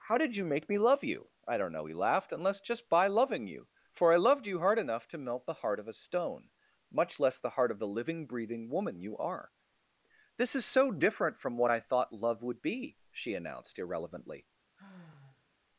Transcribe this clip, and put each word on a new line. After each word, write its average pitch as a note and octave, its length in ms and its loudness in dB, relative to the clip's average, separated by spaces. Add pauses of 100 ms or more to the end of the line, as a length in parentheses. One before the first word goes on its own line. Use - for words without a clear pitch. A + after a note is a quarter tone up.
How A3+ 140 0
did B3+ 180 0
you G3+ 100 -2
make D#3 220 -2
me G3+ 120 -2
love C4 240 4
you?" G2 280 -6 (140)
"I A#2 120 -2
don't F2+ 160 -2
know," D#2 100 -6
he D#2 100 -8
laughed, A#2 380 0
"unless F3+ 300 -2
just - 260 -6
by F3+ 200 4
loving G3 400 0
you, C#2 200 -12 (240)
for E3 220 6
I F3 100 6
loved C4 220 4
you F#3+ 140 -4
hard G#3 200 4
enough A#2 280 -4
to E3 100 -10
melt B2+ 280 -6
the D#3+ 140 -6
heart G#2 180 0
of G#2+ 120 -10
a A2 40 -12
stone, A#2 580 -6 (380)
much D3+ 300 0
less C3 180 4
the - 220 -4
heart B2 100 6
of G#2 120 -4
the G#2+ 80 -2
living, B2+ 400 -4
breathing A#2 400 -6
woman D3+ 340 -4
you G#2 160 -8
are." - 320 -6 (840)
"This B3 180 0
is C4+ 100 0
so C4 280 4
different F3 440 0
from A#2+ 220 -4
what A#2+ 140 4
I A#2 100 2
thought B2 320 0
love A#2 320 -2
would A#2+ 180 -4
be," A3 360 -4 (120)
she - 260 -6
announced D#2 440 -8
irrelevantly. E2+ 720 -8 (1300)